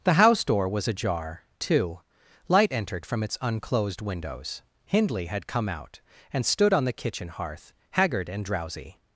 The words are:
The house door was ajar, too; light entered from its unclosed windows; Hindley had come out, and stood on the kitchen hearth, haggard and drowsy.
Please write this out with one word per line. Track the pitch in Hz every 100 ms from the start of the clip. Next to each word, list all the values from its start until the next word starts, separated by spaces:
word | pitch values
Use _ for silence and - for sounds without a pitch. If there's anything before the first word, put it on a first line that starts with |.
The | -
house | 160 220 233
door | - 104 95
was | 104 104
ajar, | 98 107 85 80 82 _ _
too; | - 156 90 85 _ _ _ _ -
light | 196 214
entered | 127 104 92
from | - 113
its | 107 -
unclosed | 123 110 - 120 104 92
windows; | 104 90 80 64 65 - _ _
Hindley | _ 208 208 107 85
had | 101
come | - 123 104
out, | 80 64 - _ - _
and | 135
stood | 120 - 208
on | 180
the | 127 -
kitchen | 120 - 87
hearth, | - 82 76 - _ _
haggard | - 190 113 85
and | 101
drowsy. | 98 92 80 78 76 - _